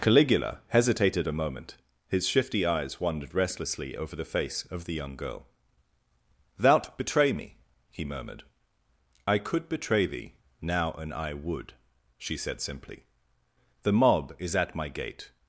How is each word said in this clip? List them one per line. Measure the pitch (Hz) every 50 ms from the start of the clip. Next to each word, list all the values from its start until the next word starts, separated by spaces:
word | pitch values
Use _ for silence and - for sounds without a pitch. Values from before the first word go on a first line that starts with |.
Caligula | - 110 113 143 156 135 113 80 58 53 58 - _ _
hesitated | - 117 120 123 113 - 107 95 - 90 78
a | 80
moment, | 76 78 78 76 65 62 - - - _ _ _ _ _ _
his | _ 98 92 87
shifty | - - 131 123 - - 104 87
eyes | 85 85 78 71 67 - -
wandered | 87 85 80 76 69 67 -
restlessly | 90 92 87 - - 82 - - - 73 67 -
over | - 80 80 -
the | 76 80
face | - - 87 76 69 - - - -
of | 87 87 85
the | - 82
young | 76 71 69 67
girl. | 65 73 65 55 50 - _ _ _ _ _ _ _ _ _ _ _ _ _ _ _ _ _ _ _ _ _ _ -
"Thou'lt | 107 131 147 147 - - -
betray | - - - - 151 147 143 107
me?" | 76 - - - _ _ _ _ _ _ _
he | - - 80
murmured. | 71 71 67 60 55 52 53 - _ _ _ _ _ _ _ _ _ _ _ _ _ _ _ _
"I | - 104
could | 104 101 - - 165 165 -
betray | 160 - - - 110 107 95
thee | 80 71 60 55 - _ _ _ _ _ _
now | - 85 87 87 85 82 -
an | - 80 78 -
I | - 80 76 73
would," | 73 73 85 82 65 - - - _ _ _ _ _ _ _ _
she | _ - - 82
said | 71 - 76 65 -
simply. | - - 71 67 - - - - _ _ _ _ _ _ _ _ _ _ _ _ _ _ _ _ _
"The | 104 101
mob | 110 131 127 104 80 71 67 76
is | - 90 85 85
at | 92 87 - -
my | 82 78
gate. | 73 67 71 64 57 - - - - _ _ _